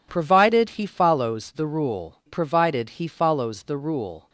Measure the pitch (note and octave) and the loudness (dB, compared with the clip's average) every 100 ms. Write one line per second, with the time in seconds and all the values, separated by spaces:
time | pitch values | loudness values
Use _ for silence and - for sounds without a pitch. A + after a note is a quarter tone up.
0 | _ F3 D3+ F#3+ G#3+ A#3 A3+ - G3+ - | _ -6 4 6 6 4 2 -4 -10 2
1 | E3+ D#3 A#2 A2+ - - D#3 D#3 C#3+ G2 | 2 4 0 -4 -8 -6 -4 -2 -2 -4
2 | E2 _ _ - D3+ E3 E3+ C#3 A2+ - | -8 _ _ -6 0 2 2 0 -6 -8
3 | E3 - E3 D3+ A#2 G#2 - C#3+ D3 D3+ | -10 0 0 0 -2 -6 -8 -6 -4 -4
4 | G2 D#2+ _ | -6 -10 _